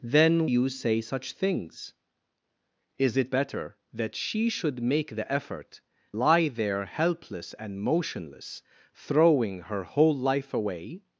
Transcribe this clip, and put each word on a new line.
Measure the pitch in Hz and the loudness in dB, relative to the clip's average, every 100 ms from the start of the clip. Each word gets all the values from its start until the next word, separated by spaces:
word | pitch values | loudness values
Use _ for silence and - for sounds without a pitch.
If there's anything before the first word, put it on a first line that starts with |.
"Then | 117 147 160 165 | 2 4 6 4
you | 160 123 131 | 4 2 2
say | - 120 113 | -2 0 0
such | 113 131 - | 0 -6 -6
things? | - 196 156 82 - - _ _ _ _ _ _ _ _ _ _ - | -4 -2 -2 -4 -14 -20 _ _ _ _ _ _ _ _ _ _ 0
Is | 135 117 | 2 2
it | 131 | 0
better | 127 139 98 78 _ _ | -2 -2 -6 -8 _ _
that | 113 110 | -6 -6
she | - - 214 226 | -6 -6 -2 -2
should | - 160 123 | -2 -4 -2
make | 120 147 156 | 0 0 -2
the | 107 107 | -6 -2
effort | 139 - 82 - - _ _ _ 107 | -4 -4 -12 -12 -20 _ _ _ 0
lie | 135 170 160 | 4 4 2
there | 117 104 98 95 | 0 0 0 -4
helpless | - 170 170 - 92 - | -2 0 -2 -8 -12 -10
and | - 107 98 | -12 -8 -4
motionless, | 107 165 - - 78 - - - _ _ _ | 0 0 -2 -8 -10 -14 -16 -16 _ _ _
throwing | - - 143 165 143 107 92 | -20 0 4 6 6 2 -4
her | 92 104 | -6 -6
whole | 90 - 156 143 | -2 4 4 4
life | 131 139 139 | 0 -2 -2
away? | 123 104 87 95 185 _ | -2 -2 -4 -10 -14 _